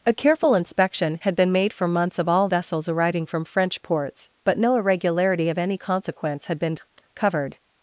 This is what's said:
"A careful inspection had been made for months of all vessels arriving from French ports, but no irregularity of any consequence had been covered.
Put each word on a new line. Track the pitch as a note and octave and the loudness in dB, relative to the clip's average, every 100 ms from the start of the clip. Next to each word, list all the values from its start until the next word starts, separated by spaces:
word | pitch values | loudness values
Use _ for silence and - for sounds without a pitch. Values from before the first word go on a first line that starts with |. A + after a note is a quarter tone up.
"A | - | 0
careful | A3+ C#4+ D#4 D#4+ | 2 2 4 4
inspection | G3+ E3+ - F#3+ - D#3 E3 | 2 2 0 0 0 -2 -2
had | G3+ | -2
been | F3+ F#3 | 2 2
made | F#3 G3+ | 2 0
for | - F3 | 0 -2
months | F3 F3 - | 0 0 -2
of | E3+ | 0
all | F3+ | 2
vessels | G3 F3 E3+ D#3+ D#3+ | 2 0 -2 -4 -2
arriving | E3 E3+ F3 | 0 0 0
from | D#3+ D#3+ D#3+ | -4 -6 -2
French | G3 F#3 - | -2 -2 -4
ports, | - D#3+ C#3 - - _ | -2 -2 -2 -8 -18 _
but | - - | -2 2
no | A3+ B3+ | 2 2
irregularity | G3 F#3 F3+ E3+ F#3+ F3 E3 | 2 2 0 2 0 2 0
of | E3 | 0
any | F3 G3 | -2 -4
consequence | - F#3 F#3+ - D#3 C#3+ - | -2 -2 -4 -6 -6 -6 -6
had | D#3 | -4
been | D#3+ D#3+ - _ _ | -2 -4 -10 _ _
covered. | - G#3 E3 C#3 - _ _ | -2 -2 0 -4 -10 _ _